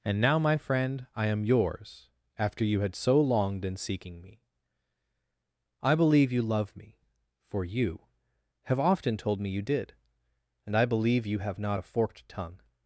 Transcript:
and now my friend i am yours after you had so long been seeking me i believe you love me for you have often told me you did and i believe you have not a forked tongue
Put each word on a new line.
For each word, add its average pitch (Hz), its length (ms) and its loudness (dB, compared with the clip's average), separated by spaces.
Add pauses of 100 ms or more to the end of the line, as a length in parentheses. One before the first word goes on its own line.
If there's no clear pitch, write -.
and 104 160 -2
now 139 200 4
my 156 180 2
friend 131 580 -2
i 110 120 0
am 107 180 0
yours 107 640 0 (280)
after 107 260 -2
you 104 180 2
had 98 140 -2
so 135 260 4
long 104 380 0
been 92 160 -4
seeking 90 460 -8
me 92 200 -20 (1400)
i 139 140 2
believe 151 360 4
you 123 100 0
love 110 360 -2
me - 220 -20 (440)
for 95 220 -4
you 95 420 -4 (560)
have 131 160 -2
often 143 380 0
told 101 240 -2
me 101 80 -4
you 98 120 -4
did 120 340 -4 (720)
and 107 100 -2
i 117 80 4
believe 117 400 0
you 104 140 -2
have 107 200 -6
not 101 200 -2
a 92 60 -6
forked - 440 -4
tongue 92 340 -10 (240)